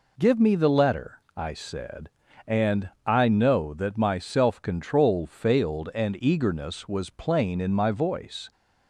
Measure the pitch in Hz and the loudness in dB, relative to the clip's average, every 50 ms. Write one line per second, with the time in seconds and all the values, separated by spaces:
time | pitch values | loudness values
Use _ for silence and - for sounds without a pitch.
0 | _ _ _ - 160 233 262 226 226 220 202 175 156 147 143 139 139 135 107 71 | _ _ _ 2 4 4 6 6 4 4 4 4 4 4 6 6 4 4 2 -2
1 | 64 - - _ _ _ _ - 82 80 76 - - - - 71 60 - - - | -6 -12 -20 _ _ _ _ -8 -8 -8 -8 -10 -12 -10 -10 -10 -10 -10 -12 -14
2 | 76 - _ _ _ _ - - - - 110 110 110 104 104 101 95 92 _ _ | -16 -18 _ _ _ _ -20 -20 -6 -2 0 2 2 2 0 0 -2 -6 _ _
3 | _ 107 110 127 127 117 107 104 117 135 131 101 78 76 - 78 98 104 101 110 | _ 0 2 4 4 4 4 4 4 4 2 2 0 -4 -6 -6 -6 -4 -2 0
4 | 110 101 95 90 - - - 135 127 120 - - - - 90 85 82 - - 147 | 0 0 0 -2 -6 -4 0 2 2 2 0 -2 -6 -6 -6 -6 -6 -2 2 2
5 | 151 120 98 87 80 - - - - 117 120 139 110 78 78 78 78 82 - 113 | 4 4 2 0 -4 -8 -12 -4 0 0 2 2 0 -2 -4 -6 -8 -8 -4 -4
6 | 113 104 98 - 113 139 180 165 131 104 87 76 73 76 - - - - 101 98 | -4 -4 -4 -2 0 0 0 2 0 -2 -2 -2 -6 -8 -10 -12 -10 -6 -6 -6
7 | 92 - _ - - 156 165 160 117 92 87 90 92 92 98 101 104 110 107 104 | -6 -8 _ -10 -4 -2 -2 0 -2 -2 -2 -4 -2 -2 0 0 0 0 0 -2
8 | 156 180 - - - - - - - - _ _ _ _ _ _ _ | -4 -4 -4 -6 -10 -14 -16 -16 -16 -18 _ _ _ _ _ _ _